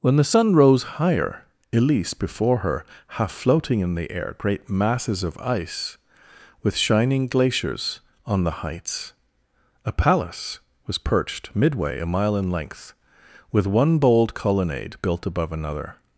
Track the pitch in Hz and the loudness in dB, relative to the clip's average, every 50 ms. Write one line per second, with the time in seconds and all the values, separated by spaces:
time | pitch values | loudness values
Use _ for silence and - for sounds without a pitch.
0 | - 131 135 147 143 - - 226 226 220 185 156 139 135 135 123 - - - - | 2 4 4 4 4 4 4 4 4 6 6 8 8 8 8 6 2 -6 -6 -2
1 | 151 185 160 90 67 50 - - - _ _ _ _ _ - 117 120 143 151 110 | 0 0 2 0 0 -2 -6 -12 -20 _ _ _ _ _ 0 2 2 4 2 0
2 | 87 - - _ 101 90 - - 107 120 127 113 - 87 65 - - _ - - | -2 -4 -6 _ -6 -8 -4 -2 0 0 0 0 0 -2 -4 -4 -8 _ -20 -20
3 | _ _ - - 110 92 - - - 127 139 160 - - 123 107 92 90 87 85 | _ _ -4 -4 -4 -4 -4 -2 2 2 2 2 2 0 -2 0 0 -2 -2 -4
4 | 82 - - 90 - - - - - 104 101 - - - 104 95 101 110 120 123 | -6 -6 -6 -6 -8 -8 -8 -4 -2 -2 -2 -2 -4 -4 -2 0 0 0 0 -2
5 | - - 104 90 98 85 - - - 120 127 101 82 - - - - - - _ | -2 -4 -4 -4 -4 -6 -6 -6 -6 -4 -4 -4 -4 -6 -10 -10 -12 -12 -14 _
6 | _ _ _ _ - - - - - - _ _ - 107 - - - - 113 107 | _ _ _ _ -20 -20 -20 -20 -20 -20 _ _ -4 -2 -2 0 0 2 2 2
7 | 117 131 135 135 131 123 - 127 127 131 123 - - 76 58 - - - - - | 2 2 0 0 -2 0 2 2 2 2 0 -2 -4 -4 -6 -6 -8 -10 -10 -12
8 | _ _ _ _ _ - 101 95 90 85 - - - 80 78 87 _ - - - | _ _ _ _ _ -2 0 0 0 0 -2 -4 -8 -8 -8 -8 _ -10 -12 -12
9 | - - _ _ _ _ _ _ _ _ _ _ _ _ _ _ _ 110 - - | -12 -16 _ _ _ _ _ _ _ _ _ _ _ _ _ _ _ -4 -2 2
10 | - 147 180 165 90 82 - - - - - - _ _ _ _ _ - 104 - | 2 2 2 2 0 -6 -10 -14 -14 -14 -14 -16 _ _ _ _ _ -8 -8 -6
11 | _ - 123 92 - - - - - - - 101 123 160 147 110 78 71 65 65 | _ 0 0 0 0 -2 -10 -14 -16 -6 -2 0 0 0 0 -2 -4 -4 -4 -4
12 | 85 85 87 95 104 107 104 101 95 92 90 82 76 - - - - - - _ | -4 -2 -2 0 0 0 0 0 -2 -2 -2 -4 -6 -8 -14 -18 -20 -20 -20 _
13 | _ _ _ _ _ - - - _ _ - 107 92 98 98 113 139 160 165 151 | _ _ _ _ _ -20 -20 -20 _ _ 0 0 2 4 2 2 4 4 4 4
14 | 139 127 117 117 113 110 - - - 104 98 98 92 82 71 60 55 - - - | 6 6 6 6 4 2 -2 -4 0 0 2 2 0 -2 -4 -6 -8 -10 -12 -6
15 | - 92 87 85 - 92 85 90 85 80 80 80 78 76 73 73 71 - - _ | -2 -2 -2 -2 -4 -4 -2 -2 -4 -4 -4 -6 -6 -6 -6 -6 -8 -10 -14 _
16 | _ _ _ | _ _ _